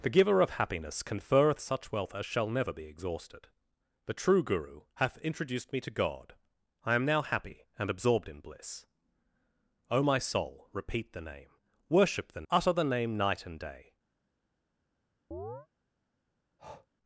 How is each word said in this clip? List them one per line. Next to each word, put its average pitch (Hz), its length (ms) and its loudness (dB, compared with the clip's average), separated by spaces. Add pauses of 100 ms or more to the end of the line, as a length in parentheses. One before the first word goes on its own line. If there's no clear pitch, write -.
The 139 60 0
Giver 190 320 6
of 170 100 4
happiness 85 520 -4
conferreth 135 560 4
such - 320 -6
wealth 101 240 -4
as 101 100 -6
shall 110 240 -2
never 117 240 -2
be 78 120 -12
exhausted. 78 640 -8 (580)
The 117 80 -6
true 185 280 4
Guru 76 380 -4 (140)
hath - 240 -2
introduced 139 520 -6
me 135 100 -4
to 123 100 -10
God; 78 420 -2 (500)
I 113 120 2
am 123 100 2
now 151 160 2
happy - 560 -6
and 101 120 -2
absorbed 101 400 2
in 73 100 -14
bliss. - 460 -16 (1040)
O 123 100 4
my 139 160 4
soul, 82 540 -4
repeat 110 400 -6
the - 80 -10
Name, 73 300 -12 (400)
worship - 420 2
the 78 200 -10
Utter 180 220 4
the 165 100 2
Name 120 340 0
night 98 300 0
and 80 120 -12
day. 69 340 -12 (3000)